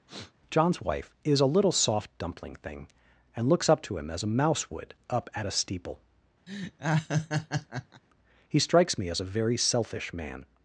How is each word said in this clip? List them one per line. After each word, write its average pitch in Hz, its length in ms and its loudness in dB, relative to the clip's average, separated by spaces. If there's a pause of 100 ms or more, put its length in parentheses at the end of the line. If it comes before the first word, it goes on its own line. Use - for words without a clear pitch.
(500)
John's 160 300 4
wife 76 300 -4 (140)
is 143 160 4
a 139 60 6
little 175 260 4
soft - 460 0
dumpling 78 380 -8
thing, 73 320 -12 (480)
and 113 120 0
looks 175 200 4
up 151 140 6
to 98 140 -6
him 76 140 -6
as 85 120 -6
a 104 60 -2
mouse 135 420 2
would 78 220 -10 (160)
up 120 260 -4
at 104 120 -4
a 92 40 -4
steeple. - 500 -6 (2500)
He 156 100 0
strikes 170 400 4
me 92 120 -4
as 85 100 -4
a 95 40 -2
very 110 340 0
selfish - 560 -2
man. 69 320 -10 (180)